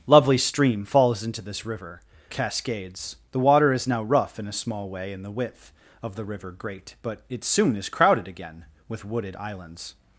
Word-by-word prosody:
Lovely 140 -1 +9
stream 125 -4 +2
falls 120 -1 +4
into 115 -1 -6
this 105 +1 -8
river 90 -6 -10 0.3
cascades. 95 -5 -5 0.2
The 130 - -2
water 145 +1 +7
is 130 -1 -1
now 120 -3 0
rough 130 0 +1
in 105 - -8
a - - -9
small 105 -2 -5
way 95 +1 -8
and 95 0 -11
the 100 - -11
width 120 +2 -7 0.3
of 115 -4 -9
the 110 - -7
river 100 -3 -10
great, 95 +1 -12
but 110 -3 -7
it 125 - -9
soon 205 - +3
is 100 -1 -6
crowded 90 - +4
again 85 -3 -14 0.2
with 110 -2 -10
wooded 105 -4 -6
islands. 95 -5 -11
105 Hz, 190 wpm, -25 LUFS, 95-120 Hz, 0.3 s, Lovely